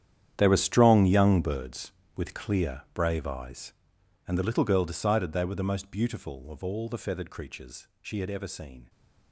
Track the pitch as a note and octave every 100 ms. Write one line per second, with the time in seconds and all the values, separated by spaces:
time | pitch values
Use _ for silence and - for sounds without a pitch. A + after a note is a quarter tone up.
0 | _ _ _ - G2+ F#2+ - - A#2 A2
1 | F#2+ G2+ G2+ F#2+ D2+ C#2 B1+ - - _
2 | _ - - - - G2+ D#2+ C2+ _ -
3 | E2 E2 C#2+ C2 B1 B1 - _ _ _
4 | _ _ - F2+ F#2 B2 A2 F#2+ F2 E2+
5 | G#2 G#2+ F2+ F2 F2+ F#2+ F#2+ G2 - G2+
6 | A#2 G2 - C2+ C2+ D2+ F#2 G#2 A2+ A2+
7 | - F2+ E2+ - C#2+ - C2 - _ _
8 | - G#2 F#2 G2 F#2+ - D2 B1+ B1 _
9 | _ _ _